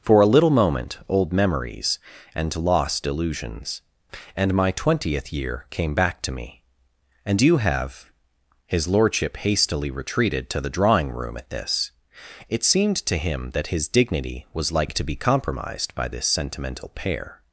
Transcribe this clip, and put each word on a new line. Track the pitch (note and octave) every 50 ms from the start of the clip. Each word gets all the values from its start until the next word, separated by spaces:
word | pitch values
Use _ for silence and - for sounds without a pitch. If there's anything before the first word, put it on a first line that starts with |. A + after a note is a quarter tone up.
for | _ - A2 G#2
a | G#2
little | G#2 A2+ D3 E3 D#3+
moment | D3 B2 G#2 E2+ C#2+ B1+ A#1 - - - -
old | - F#2+ G2 F#2+ D#2
memories, | F2+ F#2+ G2+ F#2+ D#2+ C2+ B1 A1+ G#1+ A1+ - - - - _ - - - - - _
and | - D#2+ D#2+ -
lost | E2+ E2 F2+ F2+ E2 C#2+ C2+ - - -
illusions, | C#2+ C#2+ D2+ E2+ E2 D2+ - - A#1 A1 G#1 - - - - _ _ _ _ _ _ - - - - -
and | F#2 G2 F#2+ F#2
my | G2 F#2 F#2+
twentieth | F#2 - - D3+ E3 D3+ - E2 D2 C#2 - - D#2
year | C#2+ C2+ B1 A#1+ A#1+ - _
came | - - E2 D#2 D2
back | E2+ F#2 F2 - _
to | _ -
me, | C2 B1+ A#1+ - - _ _ _ _ _ _ _ _ _ _ _ _ _ _
and | G2+ G2+ G2+
you | A#2+ D#3 E3+
have" | C#3 G#2+ F2+ C2+ C2 B1+ C2 - - - _ _ _ _ _ _ _ _ _ _ _ _
His | _ - F2 D#2+
lordship | F2 F#2+ G#2 A2+ G#2+ - - F2 D2+ -
hastily | - - G2+ G#2 - - - E2+ D2 D2 C#2+
retreated | C2 C2+ C2 - - - A#2+ G2 C#2+ C2 C2 -
to | - D2+
the | C2+ C#2
drawing | C2 F2 G2 G#2+ A2+ F2+ D2 C2+
room | A#1+ A#1+ B1 A#1 A#1
at | A#1 - _
this; | - A1+ - - - - - - _ _ _ _ _ - - - - - -
it | - - A#2 -
seemed | - - F#3 G3+ G#3 F#3+ - -
to | - G2
him | D#2 D#2 F2 D2+ C2 B1+ B1
that | - D2 D2 - -
his | E2 D2 -
dignity | - A#2+ B2 - D#2+ D2 B1+ B1+ B1 B1 - _ -
was | E2 D2+ -
like | E2 D#2+ D#2 - -
to | - D2+
be | D2 D2
compromised | - - B2 C3 C#3 - - C#2 B1+ - - - - - - _
by | - B1
this | A#1+ - A#1 -
sentimental | - - E2+ D2 C#2 - - C#2 C2 C2 - -
pair. | - _ - - F#2+ D#2+ G#1+ G1+ G1+ - _ _ _